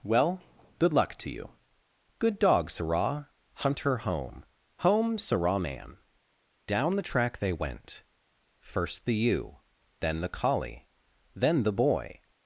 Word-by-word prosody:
Well, 140 - +2 0.4
good 170 -1 +4
luck - - +3
to - - -4
you." - - -10 0.7
"Good 225 -3 +1
dog, 195 -3 +4
Sirrah! 110 - 0 0.3
Hunt 140 0 -1
her 140 -2 +1
home; 70 - -5 0.3
home, 220 +5 +3
Sirrah 95 - +4
man!" 70 -8 -7 0.7
Down 165 +9 +1
the 200 - 0
track 120 -9 0
they 95 -2 0
went; 75 -6 -6 0.6
first - - -3
the 120 - +1
ewe, 115 +3 0 0.4
then 80 0 -2
the 90 - -3
collie, - - -2 0.5
then 155 -6 +3
the 105 0 +1
boy. - - 0
120 Hz, 135 wpm, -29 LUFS, -, 0.7 s, good